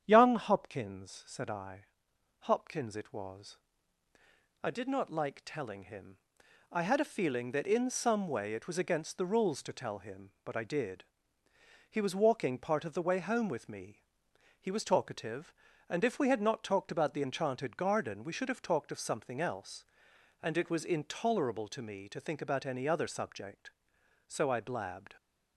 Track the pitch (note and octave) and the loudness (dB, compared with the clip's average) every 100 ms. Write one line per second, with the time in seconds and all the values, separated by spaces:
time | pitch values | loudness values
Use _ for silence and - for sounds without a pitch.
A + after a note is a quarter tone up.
0 | - G#3+ B3 A#3 - G3 - C#3 G2+ F#2+ | 12 12 12 6 4 2 2 -8 -6 -8
1 | F#2+ - - - A2+ G#2 F#2+ F#2+ - _ | -14 -18 -14 -8 -6 -6 -8 -14 -18 _
2 | _ _ _ _ - A3 - E3 A#2 G#2 | _ _ _ _ 0 0 0 -8 -6 -8
3 | - A2+ F#2+ G2 G2+ - _ _ _ _ | -8 -10 -10 -12 -18 -20 _ _ _ _
4 | _ _ _ _ _ _ F3 D3+ B3+ C4+ | _ _ _ _ _ _ -4 -2 -2 -2
5 | - D#3+ C#3+ - - D#3 B2 G2 G2 G#2 | -2 -2 -2 -4 -10 -8 -6 -8 -10 -14
6 | F#2+ F#2+ _ _ - - _ F3 F3 C#4 | -14 -20 _ _ -20 -20 _ -2 2 2
7 | D4 - E3+ B2 B2 C#3 - A3+ B3 - | 0 0 0 0 0 -2 2 2 2 0
8 | A#3+ G#3+ F#3 A#2+ G#2 A2 - E3 F3+ D#3+ | 2 2 2 0 0 -4 -4 -4 0 0
9 | D#3+ - F3+ A3+ G#3 C3+ - - A#2 G2+ | -2 -6 0 2 2 0 -8 -6 -6 -6
10 | G2+ F#2+ G2 _ - A#2 A2 D3 G#2 F#2 | -10 -14 -16 _ -6 -6 -2 -2 -2 -6
11 | - _ _ _ _ _ - - _ A3 | -16 _ _ _ _ _ -20 -20 _ -2
12 | G3+ F#3 A3 A3+ D3 B2+ - D3+ D#3+ E3 | -2 4 4 6 0 -2 0 0 0 -2
13 | E3+ F#3 E3 A#3 G#3+ A#2+ - G2+ F#2 - | 0 0 0 -2 0 -4 -6 -12 -14 -18
14 | _ _ _ _ _ _ - G#3 - F3 | _ _ _ _ _ _ -6 -6 4 2
15 | - - A2 A#2+ F3 _ - _ _ F3 | 2 -10 -8 -8 -10 _ -20 _ _ 2
16 | A#3 - C4+ C4 G#3 A3 - F#3+ - F3 | 2 4 4 4 4 0 2 0 2 0
17 | D3 D3 C#3 - D#3 B2+ B2+ - F3+ G#3+ | 0 0 -2 0 -2 -2 -6 -2 0 2
18 | C3+ G2+ B2+ D#3+ C4 B3+ - D#3+ - D3+ | 0 -6 -8 -6 -4 -6 0 0 0 -8
19 | - A#2 - B2+ E3 F#2+ - - _ _ | -4 -4 -4 -4 -2 -4 -10 -16 _ _
20 | - - _ _ E3+ D#3+ E3 E3 D#3 D#3 | -20 -20 _ _ -2 -2 0 -2 0 -2
21 | D3 - A#3 A3 C3 G#2+ G#2 - A2 G2 | -2 -2 2 2 2 -2 -8 -8 -10 -10
22 | G2 C#3+ - D3+ C#3+ C3+ C#3 B2+ C3+ D#3+ | -10 -10 -6 -6 -2 -2 -2 -4 0 0
23 | A#2 - G2+ - G2 - - _ _ _ | -2 -4 -8 -8 -14 -14 -20 _ _ _
24 | _ _ _ - D3 A#2+ G#2 B2 F#2+ F#2 | _ _ _ -2 0 0 -2 -6 -6 -8
25 | - - _ _ _ | -16 -20 _ _ _